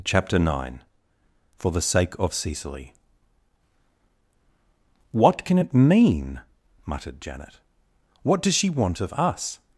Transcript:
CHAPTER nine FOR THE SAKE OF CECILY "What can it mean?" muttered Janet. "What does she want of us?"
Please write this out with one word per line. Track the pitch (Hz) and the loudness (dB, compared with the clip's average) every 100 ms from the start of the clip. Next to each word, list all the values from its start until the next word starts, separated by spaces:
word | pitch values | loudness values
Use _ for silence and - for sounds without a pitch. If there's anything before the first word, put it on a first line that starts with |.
CHAPTER | 90 95 - 92 | 0 0 2 0
nine | 85 69 64 64 _ _ _ _ _ _ _ _ | 2 -2 -8 -14 _ _ _ _ _ _ _ _
FOR | 92 | -4
THE | 85 | -2
SAKE | - 92 90 - | 0 0 0 -2
OF | 90 | -4
CECILY | - - 71 71 67 65 _ _ _ _ _ _ _ _ _ _ _ _ _ _ _ _ _ _ _ _ _ _ | -4 -8 -8 -12 -14 -16 _ _ _ _ _ _ _ _ _ _ _ _ _ _ _ _ _ _ _ _ _ _
"What | 110 120 180 | 4 4 2
can | - 180 | 0 0
it | 180 | 4
mean?" | 127 135 202 226 80 67 67 - _ _ _ | 4 6 6 6 4 -4 -12 -16 _ _ _
muttered | - 73 71 65 | -8 -8 -8 -14
Janet. | - 71 71 _ _ _ _ _ _ _ | -14 -14 -16 _ _ _ _ _ _ _
"What | 131 190 | 0 0
does | 202 | 0
she | - 196 | 0 -2
want | 143 95 85 | 0 0 -2
of | 95 | -6
us?" | - 170 - - - _ | -2 -2 -2 -10 -14 _